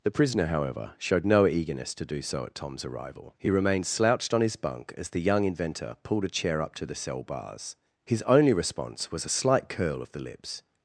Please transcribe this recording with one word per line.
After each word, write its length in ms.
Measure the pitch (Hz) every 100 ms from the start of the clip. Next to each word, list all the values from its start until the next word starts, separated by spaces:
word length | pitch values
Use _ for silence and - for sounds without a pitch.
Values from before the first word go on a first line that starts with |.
The 80 | -
prisoner, 360 | - 143 110 80
however, 460 | 80 69 57 53 -
showed 300 | - 92
no 200 | 95 104
eagerness 480 | 95 82 78 67 62
to 100 | -
do 160 | 135 73
so 240 | - 73
at 100 | 60
Tom's 300 | - 73 64
arrival. 500 | 69 60 67 - 78 _
He 120 | -
remained 360 | 95 98 95
slouched 480 | 92 - 110 123 -
on 100 | 117
his 140 | 113 -
bunk 380 | 76 62 - -
as 140 | 87
the 100 | 90
young 240 | 90 101
inventor 520 | 98 87 82 78 57 -
pulled 200 | - 107
a 60 | 95
chair 320 | - 90 78
up 140 | 78 -
to 100 | 78
the 80 |
cell 300 | 73 - 65
bars. 520 | 64 67 50 52 - - _ _ -
His 160 | 113
only 320 | 110 135 147
response 560 | 95 80 - 60 60 -
was 160 | 82 80
a 40 |
slight 420 | - 127 131 -
curl 320 | - 85 67
of 100 | 62
the 80 | 73
lips. 420 | 64 - - - _ _